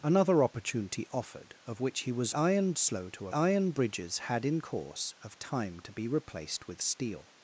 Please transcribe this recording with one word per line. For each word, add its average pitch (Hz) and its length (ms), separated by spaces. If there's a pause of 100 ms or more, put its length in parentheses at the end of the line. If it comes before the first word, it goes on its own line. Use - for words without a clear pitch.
Another 170 400
opportunity 117 680
offered, - 440 (120)
of 110 120
which 131 220
he 131 100
was 120 220
iron 185 440
slow 92 320
to 95 240
iron 185 380
bridges 110 480
had 120 260
in 151 160
course - 640
of - 160
time 95 420
to - 120
be 110 140
replaced 110 600
with 90 160
steel. 101 500 (120)